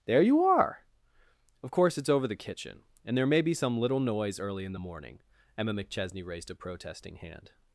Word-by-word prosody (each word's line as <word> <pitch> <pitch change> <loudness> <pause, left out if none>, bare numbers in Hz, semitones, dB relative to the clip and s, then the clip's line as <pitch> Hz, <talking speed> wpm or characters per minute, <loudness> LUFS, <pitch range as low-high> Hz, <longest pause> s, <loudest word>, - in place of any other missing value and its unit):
There - - +5
you 280 - +6
are! 375 -2 +4 0.8
Of - - -11
course, 180 -3 +3
it's 145 0 -4
over 140 -2 +4
the 105 - -5
kitchen, - - -12 0.2
and 120 +2 -1
there 130 0 +2
may 155 +3 +5
be 165 +1 +1
some 130 -7 -1
little 125 +3 +1
noise 105 -6 -2
early 95 -1 -6
in 95 - -9
the 95 - -9
morning" 85 -4 -13 0.4
Emma 110 0 -2
McChesney 95 -2 -7
raised 85 0 -11
a - - -11
protesting 90 -1 -13
hand. - - -17
115 Hz, 200 wpm, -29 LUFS, 95-145 Hz, 0.8 s, you